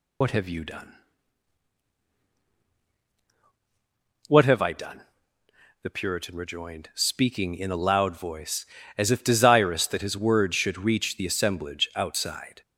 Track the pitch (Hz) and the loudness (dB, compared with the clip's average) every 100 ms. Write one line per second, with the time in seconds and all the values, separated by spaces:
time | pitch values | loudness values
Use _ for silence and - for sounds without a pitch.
0 | _ _ 131 110 90 82 76 - - - | _ _ 0 0 -4 -8 -8 -14 -16 -20
1 | _ _ _ _ _ _ _ _ _ _ | _ _ _ _ _ _ _ _ _ _
2 | _ _ _ _ _ _ _ _ _ _ | _ _ _ _ _ _ _ _ _ _
3 | _ _ _ _ _ _ _ _ _ _ | _ _ _ _ _ _ _ _ _ _
4 | _ _ - 147 135 120 87 85 - - | _ _ 6 6 8 4 2 -4 -14 -16
5 | - _ _ _ _ _ _ _ 92 - | -20 _ _ _ _ _ _ _ -12 -6
6 | 101 87 - 87 87 85 85 80 78 - | -4 -4 -6 -10 -10 -10 -12 -14 -16 -4
7 | - - 127 - 92 87 95 90 92 98 | -4 0 -2 0 -6 -4 -4 -2 2 2
8 | 98 82 90 78 76 - - - - - | 2 -4 -10 -10 -8 -10 -10 -20 -14 -4
9 | 104 120 - 113 120 117 95 82 - 98 | 0 0 2 6 8 8 4 0 -4 -4
10 | 101 101 110 110 98 - 101 90 104 110 | -4 -2 2 2 2 0 -4 -2 0 0
11 | - - 90 - 107 90 76 73 - - | -2 -6 -6 0 0 -2 -8 -4 -4 -2
12 | 92 - 87 78 - - _ | -4 -4 -8 -10 -16 -20 _